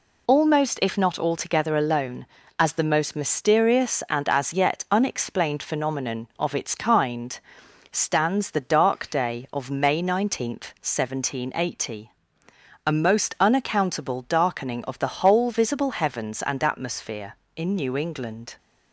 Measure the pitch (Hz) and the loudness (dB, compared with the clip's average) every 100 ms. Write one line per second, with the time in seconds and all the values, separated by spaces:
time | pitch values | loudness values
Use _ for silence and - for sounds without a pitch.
0 | _ _ - 277 311 285 269 - 190 - | _ _ 4 6 6 4 4 0 -2 2
1 | 185 165 160 165 - 156 156 151 151 156 | 0 2 -2 -2 0 0 2 0 2 0
2 | 131 123 117 - - - 160 - 156 151 | 0 -8 -14 -20 -14 0 0 2 2 2
3 | 151 151 139 - - 220 226 247 247 - | 0 -4 -4 -2 4 4 6 4 2 -4
4 | - 147 143 139 143 175 185 - - 214 | -2 -2 2 0 0 0 0 0 0 2
5 | 262 - - 190 160 147 - 151 151 147 | 2 -2 -4 -2 0 -2 -4 -4 -2 -2
6 | 127 113 117 - 151 143 - - 214 220 | -4 -6 -8 -4 -2 -2 -4 -6 2 2
7 | 131 120 120 - _ - - - _ - | 2 -4 -8 -12 _ -20 -20 -20 _ -6
8 | - 165 160 196 202 151 127 156 185 - | 0 0 2 0 -2 -4 2 4 4 0
9 | - 143 120 120 123 143 127 139 143 156 | -4 -2 -2 -4 -6 -8 -4 0 0 0
10 | 180 185 202 - 120 120 - - - - | 0 0 -2 -2 -4 -6 -12 -10 -6 -4
11 | 131 131 127 131 127 160 175 - - 110 | -2 -4 -4 -4 -6 -4 -4 -4 -8 -8
12 | 110 _ _ _ - _ - - - 151 | -14 _ _ _ -20 _ -20 -6 -2 2
13 | 170 208 - - 202 254 - 214 190 - | 4 2 0 2 2 2 0 0 0 -2
14 | 139 127 127 165 175 - 135 120 - - | -6 -6 0 2 2 -2 -6 -6 -8 -4
15 | 131 - 185 220 240 226 226 262 277 - | -6 4 6 6 4 0 0 0 -2 0
16 | 151 120 110 110 - 139 151 - 127 - | -2 -2 -6 -6 -4 -2 -2 -2 -8 -10
17 | - 107 101 - _ - 170 196 131 131 | -8 -10 -10 -16 _ -8 -4 -2 -2 -2
18 | 165 147 120 110 117 - _ _ _ | -4 -6 -8 -10 -14 -18 _ _ _